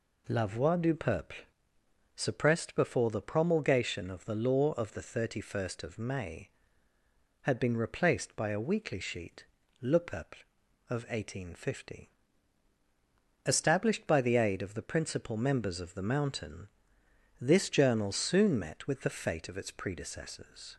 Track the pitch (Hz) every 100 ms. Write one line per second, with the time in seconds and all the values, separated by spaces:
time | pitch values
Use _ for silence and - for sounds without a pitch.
0 | _ _ - 117 107 110 147 175 165 160
1 | - 90 - - - _ _ _ _ _
2 | _ - - - 147 165 - - 131 135
3 | 117 107 - 160 170 165 147 127 113 -
4 | 92 92 - 107 120 131 147 151 107 -
5 | - 120 113 107 - 101 92 - 76 95
6 | 117 139 92 80 - _ _ _ _ _
7 | _ _ _ _ - 120 123 117 113 -
8 | 175 127 - - 107 104 123 208 - 95
9 | - 87 85 - - _ _ _ 123 170
10 | - 87 - - - _ _ _ _ 120
11 | 120 117 98 101 90 82 - 123 - -
12 | 76 _ _ _ _ _ _ _ _ _
13 | _ _ _ _ - - - 175 226 202
14 | - 151 123 120 110 95 98 107 - 165
15 | 156 120 - 110 127 135 101 87 85 -
16 | 98 143 143 - 80 80 101 _ _ _
17 | _ _ _ _ 123 185 - - 135 113
18 | 101 - - 180 214 127 80 - - 135
19 | 139 - - 82 - 95 - - 107 87
20 | - - - - - - -